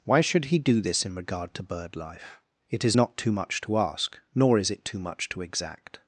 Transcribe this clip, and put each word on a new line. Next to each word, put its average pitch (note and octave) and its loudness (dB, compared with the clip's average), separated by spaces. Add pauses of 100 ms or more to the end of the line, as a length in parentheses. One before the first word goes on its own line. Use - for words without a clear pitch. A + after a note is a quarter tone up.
Why C3+ 6
should D#3+ 2
he D#3+ 2
do B2+ 4
this F2+ -2
in F#2+ -8
regard F2+ -8
to - -10
bird F2 -10
life? D#2+ -12 (300)
It A2+ -4
is A#2 4
not A#2+ 4
too A2 0
much - -4
to G#2+ -2
ask, - -2 (140)
nor B2+ 6
is G2+ 0
it - -8
too G2+ -8
much F2+ -6
to F#2 -8
exact. E2+ -10 (120)